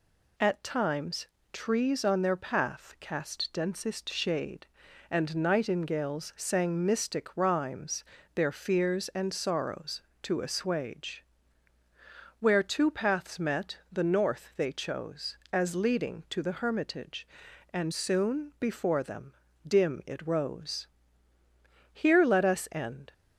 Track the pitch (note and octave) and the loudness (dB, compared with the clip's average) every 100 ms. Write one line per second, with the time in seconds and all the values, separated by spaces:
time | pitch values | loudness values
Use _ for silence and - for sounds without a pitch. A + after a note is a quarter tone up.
0 | _ _ _ _ G#3 - - B3+ F#3+ D3 | _ _ _ _ 2 2 -4 -2 0 0
1 | D#3 - - _ _ - - A3+ B3+ C4+ | -4 -8 -10 _ _ -10 0 2 2 2
2 | G#3 F#3+ F#3 F#3 - A3 C3 - - - | 2 2 2 0 0 0 0 -4 -18 -18
3 | - D3 - - - - E3+ F#3 A3 - | -8 -6 -6 -8 -6 -2 -4 -4 -6 -6
4 | - - F#3 D#3 C#3 - - _ - - | -8 -4 -2 -2 -4 -10 -18 _ -20 -20
5 | - E3+ D#3 D#3+ D#3+ G#3 A3 F3+ D#3+ D#3 | -2 0 0 0 4 4 4 0 0 -2
6 | C#3+ D3 - - - F#3 F3 E3+ F3+ A3+ | -2 -4 -8 -10 0 2 2 2 2 2
7 | - D#3+ - - F#3 E3+ C3+ B2+ D3+ - | 0 -4 -6 0 2 2 -2 -8 -8 -8
8 | - - _ - D3+ - - F#3 F3+ F#3 | -10 -20 _ 0 0 -2 0 2 2 0
9 | - F#3+ F#3+ - - E3 C3 - D3+ - | -4 -4 -4 -2 -2 0 -2 -6 -10 -12
10 | _ _ - D#3+ C3 - F#3+ E3+ B2 - | _ _ -4 -4 -2 -4 -2 -2 -4 -10
11 | - - _ _ _ _ _ _ _ _ | -12 -12 _ _ _ _ _ _ _ _
12 | - - - _ A3 G3+ F#3+ - D4+ - | -20 -20 -20 _ 4 6 4 2 2 4
13 | A3 F#3+ - - D#3+ C#3+ - - _ F#3+ | 0 0 -4 -4 0 0 -2 -12 _ -2
14 | E3+ F#3+ F#3 A#2+ - - C#3 - - C3 | 2 4 2 -2 -8 -4 -4 -4 -6 -6
15 | A2+ - - - - F#3 F3+ F3 A3 A#3+ | -8 -8 -10 -10 -4 0 0 0 2 2
16 | C#3 A#2 - - E3 F3+ A#3+ A3+ D3+ C#3+ | -2 -6 -6 -4 -4 -2 -2 -2 -4 -8
17 | - - - - - - - F3+ D#3+ - | -10 -14 -16 -20 -20 -20 -8 -4 -2 -2
18 | - F#3 G#3 C#4 D4 _ A#3+ - F#3 D3+ | 0 2 2 0 -4 _ -4 0 2 2
19 | B2+ G#2+ C3 _ _ _ D3+ G3 F3 C3+ | 0 -8 -12 _ _ _ 4 6 6 0
20 | - C3+ D#3 E3 C#3+ - D#3 - - _ | -8 -8 -2 0 0 -6 -8 -10 -10 _
21 | _ _ _ _ _ _ _ _ _ - | _ _ _ _ _ _ _ _ _ 0
22 | D#4 E4+ D4+ F#3+ F#3 F#3 - D#3 A#2 C3+ | 6 6 8 6 4 2 -4 -6 -6 -8
23 | C#3 _ _ | -16 _ _